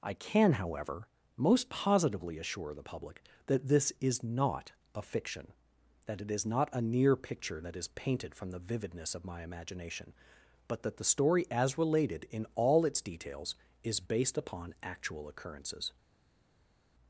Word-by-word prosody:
I - - -4
can, 210 -4 +6
however, 95 -9 -5 0.3
most 245 - +5
positively 135 - +2
assure 80 -2 -5
the 75 -1 -14
public - - -13 0.2
that 135 -1 +1
this 145 0 +5
is 130 -2 +1
not 125 +4 -1 0.2
a - - -5
fiction, - - -6 0.5
that 105 -3 -7
it 105 +1 -7
is 105 -1 0
not 130 +7 +2
a 125 - -1
near 125 +4 +5
picture 125 -10 -7
that 85 +1 -10
is 90 -1 -4
painted 130 -1 -3
from 95 - -10
the 90 - -9
vividness 90 -4 -5
of 90 0 -11
my 85 -2 -10
imagination, 85 0 -10 0.5
but - - -5
that - - -4
the - - -9
story 165 +5 +6
as 130 +4 +2
related 155 -2 +2
in 110 0 -5
all 140 +8 +6
its 145 -1 +2
details 85 -5 -7 0.3
is 110 -3 +1
based 115 +10 0
upon 85 - -6
actual 75 -1 -7
occurrences. 75 - -7
115 Hz, 160 wpm, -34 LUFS, 90-140 Hz, 0.5 s, can